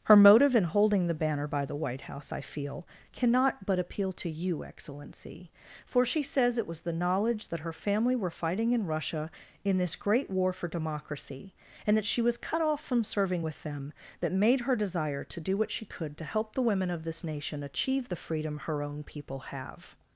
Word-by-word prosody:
Her 215 - +10
motive 220 +7 +10
in 225 - +6
holding 205 +2 +3
the 170 - +1
banner 155 -2 -1
by 145 -1 -1
the 140 - -5
White 135 -3 -3
House, 140 0 -7
I - - -3
feel, 145 +3 -7 0.3
cannot 250 -4 +2
but 190 -2 +2
appeal 190 +1 -2
to 175 - -4
you, 165 +1 -3
Excellency, 145 +4 -10 0.4
for 250 0 +3
she 305 +5 +2
says 245 -3 +2
it 230 - 0
was 165 -1 -6
the 170 - -3
knowledge 195 +6 0
that 170 - -3
her 165 +1 -5
family 215 +8 +1
were 190 -7 -1
fighting 185 +9 -1
in 230 -5 +1
Russia 155 0 -2 0.3
in 195 -2 +2
this 180 -3 +1
great 220 +5 +1
war 185 -1 +1
for 180 -1 -4
democracy, 150 0 -6 0.3
and 210 +1 +5
that 210 - -1
she 235 - +2
was 235 0 +2
cut 325 +6 -2
off 305 -1 +1
from 245 -6 +1
serving 190 -5 0
with 160 -2 -5
them 145 -2 -6 0.3
that - - 0
made 225 +7 +4
her 255 +1 +2
desire 170 -10 -1
to 170 - -6
do 190 +5 0
what 220 - 0
she 220 - -2
could 155 -6 -7
to 160 - -6
help 215 +6 -2
the 260 - 0
women 195 -7 +2
of 170 -2 -4
this 165 +2 -3
nation 150 -2 -4
achieve 265 - -1
the 180 - -2
freedom 155 -2 -4
her 150 -2 -3
own 145 +1 -6
people 145 -2 -8
have. 130 0 -10
180 Hz, 210 wpm, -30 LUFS, 155-215 Hz, 0.4 s, Her